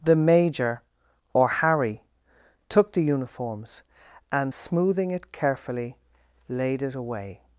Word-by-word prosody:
The 165 0 +6
major 155 -7 +3 0.5
or 130 0 +6
Harry 140 -8 +1 0.6
took 210 0 +4
the 175 - +1
uniforms 125 -6 -4 0.5
and, 140 -1 0
smoothing 185 +6 +1
it 180 0 -7
carefully, 125 -4 -3 0.5
laid 130 +2 -2
it 135 -1 -4
away. 115 -7 -9
135 Hz, 110 wpm, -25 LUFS, 120-165 Hz, 0.6 s, The